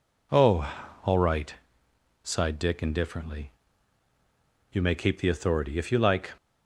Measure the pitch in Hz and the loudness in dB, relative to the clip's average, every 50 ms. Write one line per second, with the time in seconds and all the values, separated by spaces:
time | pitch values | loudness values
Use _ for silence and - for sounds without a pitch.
0 | _ _ _ _ _ _ 143 143 139 120 95 80 78 82 - - - - - - | _ _ _ _ _ _ 4 6 6 6 6 2 -2 -6 -8 -12 -16 -18 -20 -6
1 | - 98 95 92 90 85 80 78 76 - - - _ _ _ _ _ _ _ _ | -2 0 2 4 4 2 2 -2 -4 -8 -14 -20 _ _ _ _ _ _ _ _
2 | _ _ _ _ _ - - - 85 80 78 76 87 85 85 - 82 80 76 87 | _ _ _ _ _ -6 -2 -2 -2 -2 -2 -2 -2 -2 -2 -2 -4 -4 -2 -2
3 | 85 - - 87 80 80 76 73 73 69 _ _ _ _ _ _ _ _ _ _ | -4 -4 -6 -12 -10 -10 -12 -12 -12 -14 _ _ _ _ _ _ _ _ _ _
4 | _ _ _ _ _ _ _ _ _ _ _ _ _ _ - 101 90 90 85 - | _ _ _ _ _ _ _ _ _ _ _ _ _ _ -2 0 0 0 0 0
5 | - 101 92 - - 90 82 - - 92 82 78 73 - 71 85 80 - 123 120 | 0 -2 -2 0 0 0 0 0 0 0 0 0 -2 -4 -4 -6 -4 -2 0 2
6 | 113 101 95 95 - - - _ _ _ _ _ _ | 2 2 2 0 -2 -10 -18 _ _ _ _ _ _